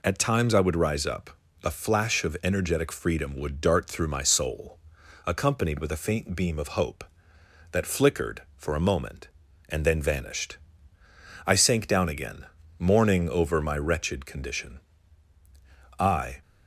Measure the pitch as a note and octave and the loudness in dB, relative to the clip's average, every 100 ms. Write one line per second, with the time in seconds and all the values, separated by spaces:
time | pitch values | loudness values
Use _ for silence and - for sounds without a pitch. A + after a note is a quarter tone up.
0 | - F#2+ - A2+ A#2+ G#2+ F#2 E2 D#2+ D2+ | 0 0 0 2 4 4 4 2 0 0
1 | D2 A#1 - - _ _ - - - G#2+ | -4 -6 -10 -20 _ _ -6 -4 0 2
2 | A2 - E2+ D2+ F#2 G2 E2+ E2 D#2+ - | 2 0 -2 -2 0 0 0 0 -2 -2
3 | F2 D#2+ C#2+ C#2+ C#2+ C#2+ E2+ F2 - - | -2 0 -4 -6 -6 0 2 2 0 -4
4 | D#2+ C#2 C2+ - C2 - - - - - | -2 0 0 2 0 -6 -14 -18 -20 -20
5 | - - - E2+ C#3 C#3 E2+ D2 D2+ D#2+ | -20 -8 -6 0 0 0 -2 -2 -4 -4
6 | - A2 - E2+ F2+ D2+ C#2+ - F2 - | -2 -4 -4 -4 -2 -2 -4 -2 -4 -6
7 | - _ _ - - - - F2+ - - | -20 _ _ -20 -20 -20 -6 -4 -4 4
8 | C#3 - A#1 - - - - D2+ F2+ F2+ | 4 4 -8 -10 -18 -10 -4 0 2 2
9 | A#1 - - - - _ - D#2 D#2 D#2+ | -2 -12 -20 -20 -20 _ -8 0 2 2
10 | D2+ C#2+ - - - - - - - _ | 0 -2 -6 -10 -10 -12 -20 -20 -20 _
11 | - - - - - F#2+ - A2+ G2 F#2+ | -20 -20 -20 -10 0 4 4 2 2 2
12 | F2 D#2 B1 - - - - - F2 G#2+ | 2 -2 -8 -12 -20 -20 -20 -2 4 6
13 | A2 F#2 E2+ E2+ D#2 D#2+ D2+ D2 D2+ E2 | 6 4 2 0 2 2 0 -2 0 -2
14 | - C2+ - C#2+ C2+ - - - _ _ | -2 -8 -10 -10 -8 -8 -10 -18 _ _
15 | _ - _ _ - - - - - - | _ -20 _ _ -20 -20 -20 -20 -20 -2
16 | F#2+ D#2 A#1+ A#1+ _ _ | 0 0 -4 -12 _ _